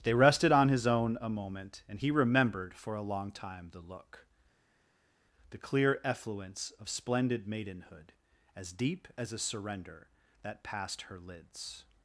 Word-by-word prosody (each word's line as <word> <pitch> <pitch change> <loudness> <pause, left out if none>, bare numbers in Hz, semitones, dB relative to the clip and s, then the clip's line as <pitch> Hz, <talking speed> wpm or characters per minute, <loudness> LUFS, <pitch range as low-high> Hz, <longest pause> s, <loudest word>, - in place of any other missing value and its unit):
They 115 - +2
rested 145 +6 +8
on 140 -2 +8
his 125 -3 +2
own 115 0 +2
a 115 - -5
moment, 100 -2 -8
and 105 -1 -12
he 140 +7 0
remembered 120 - +3
for 110 +2 -8
a 105 - -6
long 100 0 -6
time 95 -3 -13
the 90 - -16
look, 90 +1 -18 1.2
the - - -14
clear 135 0 +2
effluence 105 -6 -5
of 105 -5 -9
splendid 120 +5 -1
maidenhood, 95 -7 -10 0.4
as 90 -2 -12
deep 145 - -3
as 120 -2 -7
a 115 - -8
surrender, 105 -5 -6 0.3
that - - -11
passed - - -6
her 95 - -15
lids. 90 -2 -13
105 Hz, 155 wpm, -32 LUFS, 95-125 Hz, 1.2 s, rested